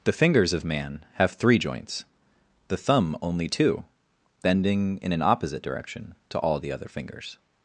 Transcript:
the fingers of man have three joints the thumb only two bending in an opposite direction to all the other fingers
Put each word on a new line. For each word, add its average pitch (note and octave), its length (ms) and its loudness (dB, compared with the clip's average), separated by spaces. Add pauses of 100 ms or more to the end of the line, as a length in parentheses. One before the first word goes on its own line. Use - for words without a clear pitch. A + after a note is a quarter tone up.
the A2 80 2
fingers B2 400 4
of E2 140 -2
man D2 400 -6 (120)
have F#2 160 2
three A#2 260 4
joints - 460 -8 (640)
the F#2 80 -4
thumb F#2+ 440 2
only E2+ 260 -2
two - 380 0 (540)
bending F#2+ 640 2
in F#2 100 -2
an E2 100 0
opposite D#2 400 0
direction - 520 -8 (160)
to - 80 -4
all D2+ 220 0
the C#2+ 120 -6
other C2 160 -8
fingers - 480 -12 (300)